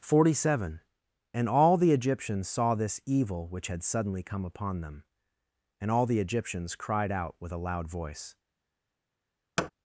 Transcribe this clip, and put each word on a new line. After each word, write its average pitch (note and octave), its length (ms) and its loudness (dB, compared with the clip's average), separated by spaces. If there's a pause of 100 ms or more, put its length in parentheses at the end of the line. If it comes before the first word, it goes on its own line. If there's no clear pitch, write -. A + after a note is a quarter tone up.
Forty D#3 360 6
seven, G#2 440 0 (500)
And A#2+ 160 0
all D3+ 300 6
the E3+ 140 6
Egyptians B2 560 0
saw A#2 260 0
this G#2+ 320 -2
evil G2+ 420 0
which F2+ 200 -8
had F2 180 -6
suddenly G2+ 380 -2
come G2 240 -6
upon F#2 340 -6
them, D2+ 240 -12 (760)
and G2+ 120 -4
all A#2+ 160 2
the A2+ 140 2
Egyptians F#2 540 -4
cried G#2+ 380 -2
out F2 260 -4
with F2 140 -10
a F2 80 -6
loud F2 260 -4
voice. E2 480 -10 (1500)